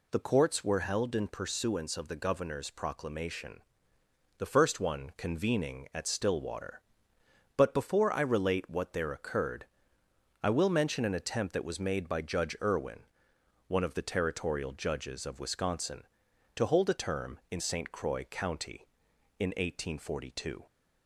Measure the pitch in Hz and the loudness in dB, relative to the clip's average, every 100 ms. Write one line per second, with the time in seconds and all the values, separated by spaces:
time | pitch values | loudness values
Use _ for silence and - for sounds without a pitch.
0 | _ 113 - 127 165 - - 98 87 101 | _ -4 4 6 6 2 2 2 2 0
1 | 123 117 101 - 95 - 117 92 78 - | 0 0 -2 -4 -6 -2 0 0 -2 -6
2 | 78 80 92 90 85 73 69 - 80 71 | -6 -4 -2 0 -2 -6 -8 -6 -6 -4
3 | 78 76 82 - - 50 _ _ _ _ | -8 -4 -6 -6 -12 -16 _ _ _ _
4 | _ _ _ _ 95 135 160 - 90 71 | _ _ _ _ 2 4 4 2 -2 -2
5 | 67 - 87 82 107 120 73 65 67 80 | -6 -6 -4 0 0 0 -2 -6 -10 -6
6 | - - 104 82 64 57 - - _ _ | -4 0 0 0 -2 -8 -10 -16 _ _
7 | _ _ _ _ _ - 139 143 - 190 | _ _ _ _ _ 4 6 4 2 2
8 | 214 - 143 113 95 95 - 82 92 87 | 4 2 2 4 4 2 0 -2 -2 -2
9 | 78 69 - 113 73 62 - _ _ _ | -2 -4 -2 0 0 -4 -14 _ _ _
10 | _ _ _ _ 101 120 196 165 151 - | _ _ _ _ 2 4 4 4 2 2
11 | 110 90 - 120 95 87 78 85 95 95 | 0 0 -2 -2 0 -2 -4 -2 0 0
12 | 82 82 80 92 82 - 104 90 65 - | 0 -4 0 0 0 0 2 2 0 -12
13 | - _ _ _ _ _ _ 92 87 87 | -20 _ _ _ _ _ _ 0 2 -2
14 | - 95 82 - 85 76 67 69 85 73 | 0 2 2 0 -2 -2 -4 -4 -2 -2
15 | 69 65 69 64 67 - 92 85 - 71 | -4 -8 -8 -8 -8 -2 0 0 -4 -8
16 | - _ _ _ _ - 113 170 190 185 | -14 _ _ _ _ -2 4 4 4 0
17 | - 73 64 - _ 90 - 85 76 - | -2 -2 -4 -12 _ -6 -2 -4 -4 -4
18 | 80 65 67 - 95 92 - - - _ | -2 -2 -4 -4 -2 -2 -8 -12 -20 _
19 | _ _ _ _ 95 - 90 - 87 76 | _ _ _ _ -2 0 -4 -2 -6 -6
20 | - 71 65 - 78 52 - _ _ _ | -4 -6 -6 -8 -8 -8 -14 _ _ _